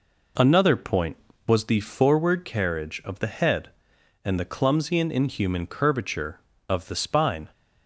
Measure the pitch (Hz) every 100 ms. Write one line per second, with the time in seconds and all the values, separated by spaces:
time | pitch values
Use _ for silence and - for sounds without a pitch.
0 | _ _ _ - 127 175 190 123 - 95
1 | 82 - _ _ - 113 - 110 104 -
2 | 131 156 170 180 175 113 92 80 78 -
3 | - 95 - - 165 87 - _ _ _
4 | _ _ 101 92 87 - 135 151 147 170
5 | 165 131 139 - 95 90 85 - 147 135
6 | - - 76 - _ _ - 92 - 87
7 | - 151 156 80 78 _ _ _